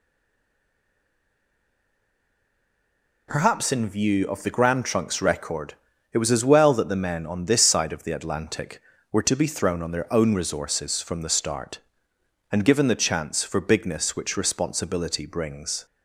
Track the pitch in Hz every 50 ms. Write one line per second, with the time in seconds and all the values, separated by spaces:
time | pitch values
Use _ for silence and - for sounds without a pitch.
0 | _ _ _ _ _ _ _ _ _ _ _ _ _ _ _ _ _ _ _ _
1 | _ _ _ _ _ _ _ _ _ _ _ _ _ _ _ _ _ _ _ _
2 | _ _ _ _ _ _ _ _ _ _ _ _ _ _ _ _ _ _ _ _
3 | _ _ _ _ _ - - 147 165 226 233 208 - - 139 123 113 101 92 104
4 | 104 104 101 98 92 - 98 - - 104 - - 120 123 131 131 117 - - 95
5 | 80 - - - 95 - 85 - - - 85 78 76 71 - _ _ _ _ _
6 | _ _ - 120 113 110 123 113 117 131 147 151 156 147 135 110 92 80 98 95
7 | 92 90 85 82 80 73 87 90 90 87 113 120 - - - 87 80 80 80 76
8 | - 82 80 71 73 80 78 76 78 76 - - - - - - _ _ _ _
9 | _ _ - 107 - - 131 131 151 147 - - - 92 87 85 82 82 85 85
10 | 82 - - 113 113 110 107 92 82 - - 73 71 - - - 73 73 - -
11 | - - 90 85 80 80 - - - 78 73 67 60 - - - _ _ _ _
12 | _ _ _ _ _ _ _ _ _ _ - 104 98 120 139 143 143 127 104 -
13 | - - 101 82 78 - - - - - - 98 85 - 113 98 - 90 80 78
14 | - - - - - - - 101 92 - - - 90 - - - - 85 90 87
15 | 85 76 - - 73 76 - 85 82 76 71 71 76 - - - - _ _ _